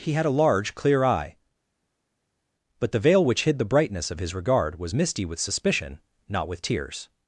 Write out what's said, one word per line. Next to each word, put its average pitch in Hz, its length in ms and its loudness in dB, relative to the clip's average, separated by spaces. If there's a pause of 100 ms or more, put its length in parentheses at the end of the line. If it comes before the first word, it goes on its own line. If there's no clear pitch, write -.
He 156 120 -4
had 160 120 0
a 139 140 2
large, 107 340 2
clear 139 320 2
eye, 87 300 0 (1400)
but 120 120 -2
the 120 80 0
veil 170 260 6
which 120 200 0
hid 151 120 2
the 123 80 0
brightness 101 460 0
of 82 80 -8
his 87 160 -6
regard 90 440 0
was 87 160 -6
misty 131 320 -2
with 82 140 -8
suspicion, - 600 -4 (260)
not 87 220 -4
with 87 120 -8
tears. - 480 -6 (200)